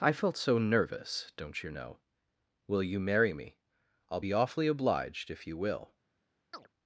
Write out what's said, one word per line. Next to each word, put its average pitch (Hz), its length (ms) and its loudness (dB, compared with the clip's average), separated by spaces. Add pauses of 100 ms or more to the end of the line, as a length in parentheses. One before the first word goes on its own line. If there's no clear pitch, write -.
I 147 100 6
felt 175 220 0
so 120 220 4
nervous, 110 800 0
don't 73 240 -8
you 87 80 -8
know? 69 280 -10 (680)
Will 101 160 0
you 95 180 0
marry 101 340 4
me? 71 240 -12 (520)
I'll 87 120 -4
be 98 140 -2
awfully 127 360 2
obliged 113 600 0
if - 160 -10
you 82 120 -8
will." 92 340 -4 (960)